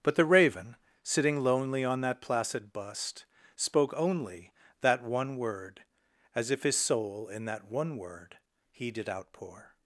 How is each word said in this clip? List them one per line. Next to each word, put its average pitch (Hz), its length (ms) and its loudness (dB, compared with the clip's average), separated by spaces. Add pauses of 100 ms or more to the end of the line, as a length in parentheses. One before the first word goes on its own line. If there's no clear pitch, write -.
But 147 120 2
the 170 100 6
Raven, 135 500 6 (280)
sitting 147 380 2
lonely 131 420 2
on 127 180 0
that 127 200 -2
placid 113 520 -4
bust, - 520 -10 (300)
spoke - 400 2
only 135 560 -2 (300)
That 123 220 4
one 127 340 -2
word, 98 440 -6 (520)
as 120 160 -2
if 135 140 -2
his 143 140 2
soul 107 500 -2
in 110 180 -10
that 107 240 -8
one 147 280 -4
word 87 400 -12 (340)
he 123 180 -6
did 110 180 -6
outpour. 95 680 -12 (100)